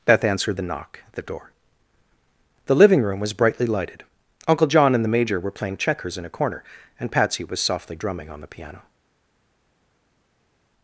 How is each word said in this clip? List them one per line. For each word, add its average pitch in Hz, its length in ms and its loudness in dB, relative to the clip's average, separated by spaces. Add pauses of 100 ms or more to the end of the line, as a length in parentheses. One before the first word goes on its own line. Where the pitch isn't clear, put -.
Beth 113 180 6
answered 98 340 0
the 92 80 -4
knock 85 440 -8
at - 80 -20
the 117 60 -8
door. - 300 -12 (1160)
The 139 80 4
living 175 280 6
room 98 160 -2
was 104 140 -4
brightly 113 340 0
lighted; 104 380 -6 (420)
Uncle 160 200 4
John 139 280 4
and 117 80 2
the 113 60 0
Major 110 320 0
were 98 100 -4
playing 98 260 -6
checkers 92 400 -4
in 87 80 -10
a 85 60 -12
corner 120 320 -4 (360)
and 127 120 -6
Patsy 107 340 0
was 92 160 -8
softly 87 340 -4
drumming 85 340 -6
on 76 120 -14
the - 60 -16
piano. - 360 -16 (2000)